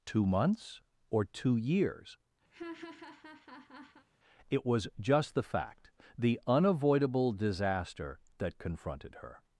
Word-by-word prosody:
Two 110 Hz, -2 st, +1 dB
months 160 Hz, -, 0 dB, 0.3 s
or 110 Hz, -2 st, +1 dB
two 125 Hz, +4 st, 0 dB
years; 185 Hz, -, -1 dB, 2.3 s
it 135 Hz, 0 st, 0 dB
was 120 Hz, -4 st, +1 dB
just 145 Hz, +7 st, +2 dB
the -, -, +1 dB
fact, -, -, -6 dB, 0.3 s
the 120 Hz, 0 st, +2 dB
unavoidable 140 Hz, -5 st, +4 dB
disaster 100 Hz, -3 st, -3 dB, 0.2 s
that -, -, -5 dB
confronted 85 Hz, -, -9 dB
her. -, -, -17 dB
125 Hz, 100 wpm, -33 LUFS, 105-145 Hz, 2.3 s, unavoidable